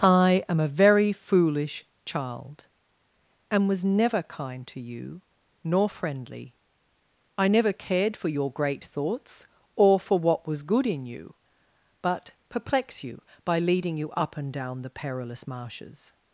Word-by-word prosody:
'I 185 0 +7
am 170 -2 +2
a 155 - +2
very 205 +7 +6
foolish 165 -7 +1 0.2
child, 135 +2 -7 0.9
and 200 -1 +3
was 195 -1 -1
never 215 0 +3
kind 130 -5 -10
to 130 - -12
you, 120 +8 -11 0.4
nor 185 +5 +3
friendly. 130 - -8 0.8
I 195 0 +4
never 215 +1 +5
cared 200 +2 -1
for - - -4
your 145 -3 -2
great 140 +1 -2
thoughts, 155 - -6 0.3
or 195 -3 +7
for 195 +1 +1
what 165 -1 +1
was 150 -2 -4
good 230 - +2
in 150 - -3
you, 120 - -13 0.7
but 180 -1 -2 0.2
perplex 255 +2 -2
you - - -11 0.2
by 170 -2 +1
leading 180 -1 0
you 155 0 -5
up 170 -1 -3
and 140 -2 -6
down 130 -2 -7
the 130 - -9
perilous 130 -3 -8
marshes. 125 -4 -12
165 Hz, 145 wpm, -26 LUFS, 140-195 Hz, 0.9 s, I